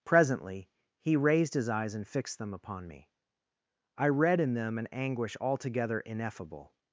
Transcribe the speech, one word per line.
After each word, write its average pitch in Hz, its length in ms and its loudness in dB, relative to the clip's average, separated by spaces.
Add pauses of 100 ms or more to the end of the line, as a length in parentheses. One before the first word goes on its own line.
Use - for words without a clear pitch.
Presently 120 640 2 (280)
he 156 180 2
raised 151 380 4
his 120 160 0
eyes 110 260 -2
and 104 120 -6
fixed - 300 -6
them 104 160 -8
upon 92 360 -10
me. 71 220 -18 (880)
I 139 100 2
read 160 340 4
in 131 120 2
them 113 260 -2
an 113 140 -6
anguish 123 480 -4
altogether 120 600 -2
ineffable. 95 720 -8 (200)